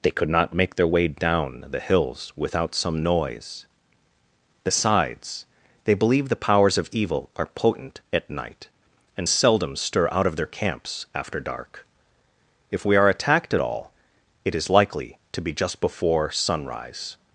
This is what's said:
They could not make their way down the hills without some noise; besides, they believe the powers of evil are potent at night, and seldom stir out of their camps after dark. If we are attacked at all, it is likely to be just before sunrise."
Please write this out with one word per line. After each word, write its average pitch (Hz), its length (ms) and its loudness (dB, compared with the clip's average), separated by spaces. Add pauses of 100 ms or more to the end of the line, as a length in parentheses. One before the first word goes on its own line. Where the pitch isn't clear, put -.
They 78 80 2
could - 180 -2
not 82 240 2
make 90 220 0
their 87 120 4
way 85 200 4
down 73 600 -2
the 65 100 -6
hills 73 560 -2
without 82 380 -2
some 80 300 -2
noise; 78 640 -2 (960)
besides, 90 840 0 (400)
they 107 80 4
believe 120 340 2
the 123 200 -4
powers 101 320 6
of 82 120 -6
evil 82 440 -4
are 80 100 -2
potent - 560 -2 (100)
at - 160 -2
night, 65 420 -12 (460)
and 90 140 -4
seldom 95 500 2
stir - 360 0
out 92 160 2
of 80 80 -2
their 78 100 -2
camps - 720 -6
after 73 240 -6
dark. 62 480 -10 (840)
If - 160 -4
we 101 100 6
are 101 140 8
attacked 143 460 0
at 90 60 2
all, 58 340 -6 (500)
it 92 100 -2
is 80 140 -4
likely 90 480 2 (160)
to - 80 -6
be 80 140 -4
just - 260 -4
before 80 500 0
sunrise." 62 880 -6 (180)